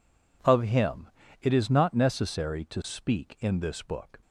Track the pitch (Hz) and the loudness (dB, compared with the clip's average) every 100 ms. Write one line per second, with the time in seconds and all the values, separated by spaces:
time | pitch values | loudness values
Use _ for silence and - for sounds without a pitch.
0 | _ _ _ _ - 127 113 123 98 - | _ _ _ _ 4 4 4 2 0 -4
1 | - _ - - 135 131 110 131 170 120 | -18 _ -20 -4 0 2 4 2 4 2
2 | 131 - 101 - 78 78 80 92 - - | 0 0 -6 -4 -4 -6 -6 -8 -8 -8
3 | - 104 - - 107 92 82 - - 78 | -4 -4 -6 -6 -4 -2 -4 -8 -10 -10
4 | - - _ | -10 -20 _